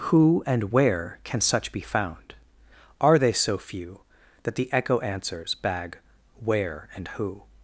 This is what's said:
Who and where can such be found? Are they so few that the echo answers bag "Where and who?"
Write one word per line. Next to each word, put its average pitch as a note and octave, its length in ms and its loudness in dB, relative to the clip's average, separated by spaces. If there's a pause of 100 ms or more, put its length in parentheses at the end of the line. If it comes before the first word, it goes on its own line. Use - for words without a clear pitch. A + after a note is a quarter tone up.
Who E3 400 6
and A2+ 280 0
where G2+ 520 2
can - 160 -4
such - 320 -2
be G2 100 -6
found? F#2 520 -6 (640)
Are D#3 180 6
they B2+ 140 4
so G2+ 260 0
few F#2 420 -12 (440)
that A2 120 -4
the C3 160 -2
echo B2+ 280 2
answers F#2+ 540 -6
bag F2 440 -6 (380)
"Where G2+ 600 -2
and F2+ 120 -10
who?" G2+ 360 -8 (200)